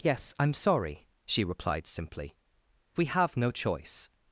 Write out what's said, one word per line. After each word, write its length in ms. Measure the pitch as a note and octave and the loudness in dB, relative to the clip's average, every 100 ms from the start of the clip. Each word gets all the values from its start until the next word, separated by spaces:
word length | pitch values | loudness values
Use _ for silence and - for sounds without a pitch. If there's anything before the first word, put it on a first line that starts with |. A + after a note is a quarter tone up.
'Yes, 300 | E3 C3+ - - | 0 2 0 2
I'm 140 | D3 | 2
sorry,' 540 | C#3+ G#3 D#3 E2 D2 _ _ | 4 4 2 0 -8 _ _
she 180 | - - | -2 0
replied 420 | F2+ F2+ - D#2+ | 0 -2 -2 -2
simply, 500 | - - E2 - C#2+ _ _ _ _ _ _ - | 0 -2 -4 -10 -12 _ _ _ _ _ _ -4
'we 80 | E3 | 0
have 300 | F3+ F3 - | 2 2 2
no 160 | A#2+ | 0
choice. 580 | - A2 D2+ - - - _ _ | 0 -2 -2 -2 -4 -4 _ _